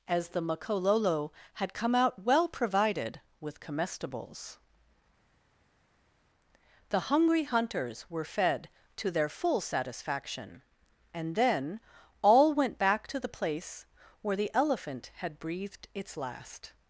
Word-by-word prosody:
As 175 -1 0
the 175 0 -2
Makololo 180 -1 +1 0.2
had 195 -2 -4
come 235 +2 +1
out 245 -6 +3
well 290 - +5
provided 210 - 0 0.2
with 150 -1 -9
comestibles, 165 +4 -6 2.3
the - - +2
hungry 325 +2 +4
hunters 230 - -2
were 165 -2 -4
fed - - 0 0.3
to 195 -3 -2
their 155 -3 +2
full 345 - 0
satisfaction - - -5 0.5
and 165 -1 -5
then 215 - +2 0.4
all 265 +9 +9
went 280 -7 +1
back 195 +2 +3
to 275 - -4
the 250 - -4
place 160 -6 -5 0.4
where 205 -2 0
the 205 +1 -1
elephant 235 - 0
had 165 -4 -7
breathed 180 +5 -7
its 195 -1 -8
last. - - -9
195 Hz, 120 wpm, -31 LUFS, 165-245 Hz, 2.3 s, all